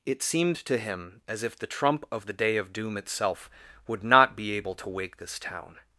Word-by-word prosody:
It 135 - -2
seemed 170 0 +2
to 130 -5 -1
him 95 -5 -8
as 110 +1 -5
if 115 - -4
the - - -7
trump 145 +1 +1
of 110 -3 -6
the - - -7
Day 110 0 +2
of 95 -3 -2
Doom 110 +1 -6
itself 100 - -3 0.4
would 115 -3 -6
not 130 +3 +9
be 105 -2 -4
able 100 -2 -4
to - - -12
wake 95 -1 -7
this - - -8
town. - - -10
110 Hz, 220 wpm, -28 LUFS, 100-130 Hz, 0.4 s, not